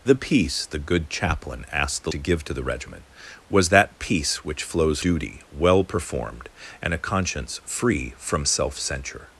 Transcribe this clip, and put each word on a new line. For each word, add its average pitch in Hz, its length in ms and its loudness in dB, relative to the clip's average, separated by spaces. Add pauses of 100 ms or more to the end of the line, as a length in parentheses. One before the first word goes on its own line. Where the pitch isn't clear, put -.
The 131 120 8
peace 113 520 2
the 78 120 -6
good 80 320 0
chaplain 69 600 -4
asked 73 340 -2
the 82 80 -2
To 80 80 -4
give 78 240 0
to - 100 -8
the 67 100 -4
regiment - 420 -8 (440)
was 95 200 4
that 98 280 6
peace - 460 -2
which 76 200 -6
flows 80 360 2
duty 82 520 -2
well 90 320 4
performed 58 680 -6 (320)
and 82 140 -2
a 76 40 -4
conscience - 680 -4
free 98 500 0
from 73 300 -2
self - 320 0
censure. - 600 -8